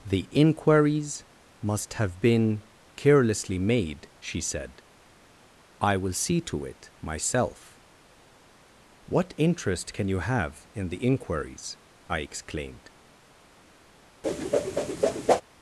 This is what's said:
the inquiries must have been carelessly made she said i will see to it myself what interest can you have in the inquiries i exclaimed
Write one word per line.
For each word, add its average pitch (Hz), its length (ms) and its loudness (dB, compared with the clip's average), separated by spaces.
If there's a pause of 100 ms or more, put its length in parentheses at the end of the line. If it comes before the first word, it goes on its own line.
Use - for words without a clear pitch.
the 98 260 -2
inquiries 151 920 4 (360)
must 104 320 -4
have 92 260 -2
been 113 440 4 (320)
carelessly 117 640 4
made 92 500 0 (100)
she - 220 -8
said - 400 -8 (1000)
i 101 160 4
will 92 160 -2
see 170 300 0
to 71 220 -6
it - 260 -14 (100)
myself - 800 -4 (1300)
what 180 300 0
interest 147 580 0
can 101 160 -2
you 95 100 0
have 95 540 -4
in 95 160 -6
the 90 160 -6
inquiries 80 720 -2 (320)
i 82 120 -2
exclaimed - 720 -10 (2750)